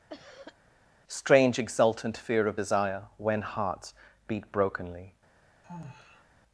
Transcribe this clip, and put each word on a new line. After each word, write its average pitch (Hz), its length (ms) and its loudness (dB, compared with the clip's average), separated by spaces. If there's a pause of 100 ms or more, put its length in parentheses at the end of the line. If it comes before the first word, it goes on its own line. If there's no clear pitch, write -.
(1080)
Strange 131 520 4
exultant 113 560 0
fear 110 320 0
of 95 80 -4
desire, 101 640 -2
when 107 240 -2
hearts 101 520 -6 (320)
Beat 107 280 -6
brokenly. 95 640 -4 (1400)